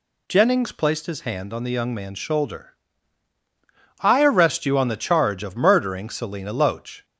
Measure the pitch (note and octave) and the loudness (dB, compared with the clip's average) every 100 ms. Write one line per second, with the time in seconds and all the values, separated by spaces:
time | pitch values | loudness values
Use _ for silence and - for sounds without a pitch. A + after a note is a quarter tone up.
0 | _ _ _ F#3 A#3+ B3+ A#3+ - D3+ D#3 | _ _ _ 4 4 2 -2 -2 -2 0
1 | - D3+ B2+ F#2+ G2 A#2 B2 B2 A#2+ A2 | -6 -8 -6 -6 -6 -6 -4 -4 -2 -4
2 | G2 G2 - D3+ C3+ F2 - _ _ _ | -8 -10 -4 -2 -2 -8 -16 _ _ _
3 | _ _ _ _ _ _ _ _ _ _ | _ _ _ _ _ _ _ _ _ _
4 | G3 B3+ D4 G#3 E3 - C#3 C3+ B2+ A2 | 2 4 4 6 4 2 0 2 0 -2
5 | - E3+ A#2+ F#2+ G2+ G2+ D#3+ G3 G2+ F#2 | 0 2 2 -2 -8 0 4 4 0 -6
6 | G#2+ - G#2+ G2+ F#2+ A#2+ C#3 E2 - - | -8 -8 -8 -6 -6 0 -2 -2 -14 -20
7 | _ | _